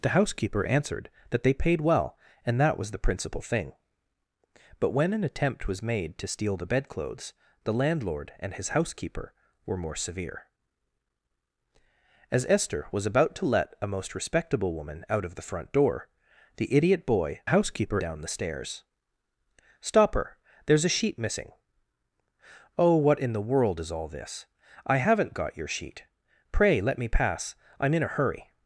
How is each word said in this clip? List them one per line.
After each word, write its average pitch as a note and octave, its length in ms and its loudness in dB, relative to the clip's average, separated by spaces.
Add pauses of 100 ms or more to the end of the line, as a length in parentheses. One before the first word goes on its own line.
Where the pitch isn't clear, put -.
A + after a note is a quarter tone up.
The - 80 0
housekeeper A#2+ 560 0
answered - 440 -2 (200)
that - 140 -2
they C3+ 100 4
paid E3+ 280 2
well, D3 360 2 (280)
and A#2+ 140 0
that D3 180 4
was G2+ 140 -6
the - 80 -8
principal - 420 0
thing. E2+ 320 -2 (1040)
But E2+ 120 2
when D3+ 220 2
an G#3+ 100 -2
attempt - 440 -2
was G2 160 -4
made G#2+ 340 -2
to G2 100 -8
steal G2+ 300 -2
the F2+ 80 -6
bedclothes F2+ 680 -4 (300)
the G#2+ 100 -2
landlord A#2 680 -2
and G2 160 -8
his - 140 -8
housekeeper - 680 -4 (320)
were F#2+ 100 -2
more D#2+ 180 -6
severe. - 520 -8 (1800)
As B2+ 180 0
Esther F3+ 420 0
was G2+ 140 -2
about B2 300 2
to G3 100 -4
let A2+ 380 2
a G#2 40 -2
most G2 280 -6
respectable G2 580 -2
woman D2+ 380 -10
out G#2 140 0
of E2+ 100 -10
the D#2+ 80 -12
front - 280 -8
door, B2 380 2 (480)
the - 160 -2
idiot E3 320 4
boy E2+ 420 0
housekeeper G#2+ 560 2
down E2 240 -4
the - 60 -10
stairs, D#2 560 -8 (960)
"Stop - 340 4
her! - 240 -4 (300)
There's D3+ 180 4
a F3 100 2
sheet - 220 -2
missing." - 360 -6 (1200)
"Oh, E3+ 200 6
what D3 200 6
in B2 140 -2
the G#2+ 100 -2
world A2 380 2
is D#2+ 100 -8
all D#2+ 180 -6
this? - 380 -12 (400)
I C3+ 120 2
haven't F#3 360 2
got - 240 -6
your D#2 100 -6
sheet. - 360 -10 (480)
Pray F3+ 300 4
let C3 180 -2
me A#2+ 80 -4
pass; - 480 0 (240)
I'm C#3 160 2
in D#3 80 2
a - 100 -4
hurry." - 380 -2 (140)